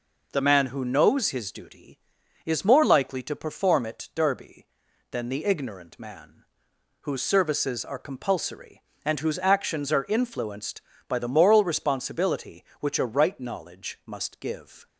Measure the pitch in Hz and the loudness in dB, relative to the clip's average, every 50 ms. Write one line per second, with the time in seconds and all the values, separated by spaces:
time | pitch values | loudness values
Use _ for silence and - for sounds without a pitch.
0 | _ _ _ _ _ _ - 143 135 143 143 143 135 120 120 143 127 123 127 139 | _ _ _ _ _ _ -2 2 4 4 4 4 4 0 -4 -4 -4 0 2 4
1 | 160 202 269 277 214 - - 127 104 - _ 113 90 - - 87 92 117 139 _ | 4 4 4 2 -2 -4 -4 -6 -8 -8 _ -14 -16 -16 -20 -20 -20 -20 -20 _
2 | _ _ _ _ _ _ _ _ _ 160 160 151 - 196 247 302 302 220 170 143 | _ _ _ _ _ _ _ _ _ -4 -4 0 4 4 4 6 6 6 6 4
3 | 127 - - 131 123 - 151 - - 156 - - - 190 170 139 117 113 - - | 4 0 -6 -8 -6 -6 -8 -6 -6 -8 -6 0 2 2 2 2 2 -4 -8 -12
4 | - - _ 165 160 147 127 - - - - - - _ _ _ _ _ _ _ | -18 -10 _ 0 0 0 0 -2 -8 -20 -20 -20 -20 _ _ _ _ _ _ _
5 | _ _ - 123 120 120 131 143 - 202 190 151 139 117 101 92 87 82 - - | _ _ -6 -6 -4 -2 -4 -2 0 0 0 0 -2 -8 -8 -12 -14 -18 -16 -14
6 | 113 107 98 82 78 78 80 _ _ _ _ _ _ _ _ _ _ _ _ _ | -14 -14 -12 -14 -18 -20 _ _ _ _ _ _ _ _ _ _ _ _ _ _
7 | _ 147 139 127 - - - 196 175 151 143 - - 139 123 117 - - 139 123 | _ -4 -4 -4 -2 2 2 2 4 2 0 -2 -2 -4 -4 -6 -8 -8 -10 -10
8 | _ - 135 127 - - 190 175 - - 110 76 - - - - _ _ _ _ | _ -10 -12 -4 0 0 0 0 0 -6 -10 -12 -16 -20 -20 -20 _ _ _ _
9 | _ 151 156 143 151 160 147 - 180 190 196 196 - - - 147 147 - 151 139 | _ -4 -2 0 -2 -2 -2 0 2 2 2 2 2 -6 -4 -4 -2 0 0 0
10 | 135 - 208 233 254 233 - 135 117 107 101 104 - - - - _ _ _ _ | 0 0 0 0 0 -2 -4 -6 -6 -4 -6 -8 -10 -12 -12 -14 _ _ _ _
11 | _ _ 131 123 120 120 135 151 170 202 220 220 196 180 151 - _ 147 139 127 | _ _ -4 -2 -2 2 4 6 6 8 6 6 4 2 -2 -2 _ -2 -2 -2
12 | - - 127 139 185 190 147 - - 104 85 87 _ _ _ _ - 147 - - | -4 -6 -2 -2 0 0 0 -2 -6 -14 -18 -18 _ _ _ _ -4 -4 0 -2
13 | 135 117 110 135 156 185 185 - 127 123 110 90 80 87 90 95 - - - _ | -2 0 2 2 2 2 0 -6 -8 -8 -8 -8 -10 -14 -18 -12 -12 -12 -12 _
14 | _ - 107 101 - - - _ - 127 107 85 76 - - - - _ _ | _ -12 -10 -8 -8 -10 -10 _ -8 -8 -8 -8 -10 -20 -20 -20 -20 _ _